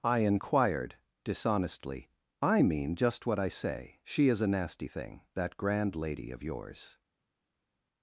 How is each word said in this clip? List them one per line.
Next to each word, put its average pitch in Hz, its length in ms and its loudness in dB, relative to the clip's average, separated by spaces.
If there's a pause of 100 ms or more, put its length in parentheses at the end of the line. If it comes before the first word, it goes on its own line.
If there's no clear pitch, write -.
I 120 160 4
inquired, 101 760 2 (280)
dishonestly 90 840 -2 (320)
"I 180 220 4
mean 80 340 2
just 120 300 0
what 110 120 0
I 95 120 0
say. 62 560 -6
She 143 240 4
is 107 100 2
a 107 80 4
nasty 95 400 0
thing, 55 360 -10 (120)
that 87 220 -4
grand 104 400 0
lady 76 340 -4
of 62 140 -10
yours." 62 560 -10 (1040)